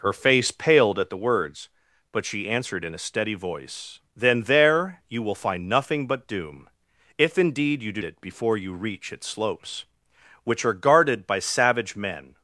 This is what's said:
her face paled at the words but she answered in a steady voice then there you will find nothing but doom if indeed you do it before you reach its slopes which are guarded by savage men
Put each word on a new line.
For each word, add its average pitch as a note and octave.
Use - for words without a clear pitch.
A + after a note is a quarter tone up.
her G2
face C3
paled B2
at F#2+
the F#2+
words F#2+
but G#2+
she G2+
answered A2
in E2
a -
steady G#2+
voice E2
then A#2+
there D#3
you A2+
will G#2
find F2+
nothing C#3
but B2+
doom D2+
if D#3+
indeed D3
you G#2+
do G#2
it D#2+
before A2
you F#2+
reach F#2+
its -
slopes -
which A#2
are A2+
guarded C3+
by G2
savage A#2+
men D#2+